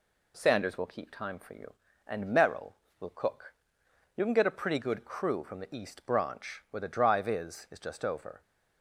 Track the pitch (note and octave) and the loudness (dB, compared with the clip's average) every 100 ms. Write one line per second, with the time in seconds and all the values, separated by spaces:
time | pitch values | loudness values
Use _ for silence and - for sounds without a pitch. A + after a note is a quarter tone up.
0 | _ _ _ - D#3 A2 F#2 - F#2 - | _ _ _ 2 4 6 2 -2 -6 -8
1 | - - G2+ F2+ - G#1 G1+ _ _ _ | -12 -8 -8 -8 -14 -16 -16 _ _ _
2 | - G#2+ G2 C3+ B2 B1 - _ _ _ | -8 -6 2 6 6 2 -10 _ _ _
3 | F2+ - - - - _ _ _ _ _ | -12 -2 -2 -2 -20 _ _ _ _ _
4 | _ - G#3 A3+ G3 - F#3 D3 B2 G#2+ | _ -2 2 4 4 0 -2 0 0 -2
5 | - - F#3 G2+ D2+ F#2+ F#2+ B2 G2 - | -4 -2 0 0 -4 -10 -8 -10 -12 -14
6 | - A#2+ D2+ A1+ - - _ G#2 F#2+ A2+ | 0 2 2 -6 -12 -14 _ -8 -6 4
7 | A#2+ G2+ G2+ G2 E2+ - - - E2+ - | 6 6 2 -2 -4 -12 -16 -10 -10 -4
8 | A2 D#2 - - _ _ _ _ | -2 -2 -8 -16 _ _ _ _